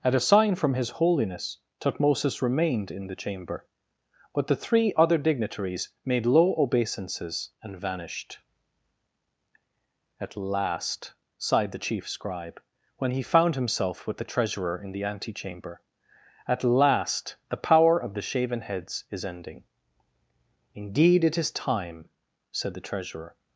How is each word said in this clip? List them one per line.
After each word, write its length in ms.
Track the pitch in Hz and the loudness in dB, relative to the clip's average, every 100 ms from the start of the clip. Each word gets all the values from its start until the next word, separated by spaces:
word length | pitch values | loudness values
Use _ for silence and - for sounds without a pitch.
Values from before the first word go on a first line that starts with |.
At 120 | 131 | 2
a 40 | 127 | 2
sign 360 | - 208 220 | 6 6 6
from 180 | 190 147 | 2 0
his 200 | 131 120 | 0 -2
holiness 640 | - 170 170 104 92 - - _ _ | 2 2 4 0 -4 -10 -14 _ _
Tutmosis 640 | 143 - 147 139 143 - | -2 2 2 2 0 0
remained 480 | 123 135 165 117 98 | 0 2 2 0 -4
in 180 | 92 95 | -8 -8
the 80 | 92 | -6
chamber, 500 | 110 98 90 87 _ _ _ _ _ _ _ | -6 -6 -6 -8 _ _ _ _ _ _ _
but 140 | - 139 | -6 0
the 80 | 135 | -2
three 380 | - 233 226 - | 4 4 4 4
other 220 | 160 165 | 4 4
dignitaries 720 | 147 139 107 - 95 90 - _ 131 | 2 0 -2 -2 -4 -4 -8 _ -2
made 200 | 127 117 | 0 4
low 280 | 143 180 185 | 6 4 2
obeisances 920 | 127 120 117 - 92 - 85 - - _ | 2 2 0 -4 -8 -8 -8 -8 -12 _
and 160 | 107 95 | -14 -6
vanished. 600 | 95 92 85 - - - _ _ _ _ _ _ _ _ _ _ _ _ _ _ _ _ _ _ | -6 -6 -8 -10 -12 -18 _ _ _ _ _ _ _ _ _ _ _ _ _ _ _ _ _ _
"At 200 | 101 104 | -10 -6
last!" 760 | 98 98 95 85 - - - _ _ _ | -4 -2 -2 -4 -6 -10 -12 _ _ _
sighed 340 | - 123 104 | 0 0 0
the 60 | 101 | -6
chief 300 | - 107 - | -4 -4 -6
scribe, 540 | - 101 90 85 - _ _ _ _ | -10 -8 -8 -10 -14 _ _ _ _
when 140 | 127 | -2
he 100 | 131 | -2
found 340 | 123 131 170 131 | 4 4 4 0
himself 520 | 123 - 95 92 - | -2 0 -2 -2 -6
with 100 | 104 | -6
the 120 | - | -4
treasurer 520 | - 110 - 90 90 | 0 0 0 -2 -4
in 100 | 98 | -6
the 120 | 98 | -4
antechamber, 760 | 101 104 - - - 87 85 87 _ _ _ - _ _ - | -4 -6 -8 -8 -10 -10 -12 -14 _ _ _ -20 _ _ -2
"at 160 | 123 | 2
last 720 | 123 123 143 117 92 - - - _ | 4 6 6 4 0 -6 -8 -18 _
the 60 | - | -6
power 420 | - 160 165 170 | 4 6 8 4
of 160 | 113 | 0
the 80 | 101 | -6
shaven 400 | - 127 123 120 | -2 -2 -2 -4
heads 420 | - 98 85 - - | -4 -6 -6 -12 -8
is 140 | 98 | -6
ending." 400 | 95 87 87 76 _ _ _ _ _ _ _ _ _ _ _ | -6 -8 -12 -14 _ _ _ _ _ _ _ _ _ _ _
"Indeed 500 | 104 101 107 170 180 | -12 -4 4 6 6
it 140 | 160 165 | 4 0
is 120 | 156 | -6
time," 580 | - - 110 87 82 82 _ _ _ _ | -6 -2 -2 -2 -10 -18 _ _ _ _
said 240 | - 101 | -8 -6
the 80 | 90 | -8
treasurer. 540 | - 101 92 82 82 _ _ | -6 -6 -6 -10 -12 _ _